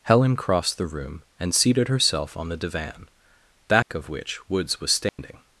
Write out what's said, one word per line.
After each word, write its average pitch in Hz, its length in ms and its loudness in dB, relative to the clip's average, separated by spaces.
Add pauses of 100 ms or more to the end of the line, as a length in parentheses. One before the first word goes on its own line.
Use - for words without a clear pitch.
Helen 127 320 6
crossed 90 420 0
the 90 100 -4
room 76 360 -10 (160)
and 90 140 -2
seated 123 340 4
herself 92 480 0
on 82 140 -8
the 85 80 -4
divan, 82 500 -6 (600)
back 110 260 4
of - 160 -8
which - 300 -8 (100)
Woods 92 320 -2
was - 100 -4
standing. - 500 -4 (180)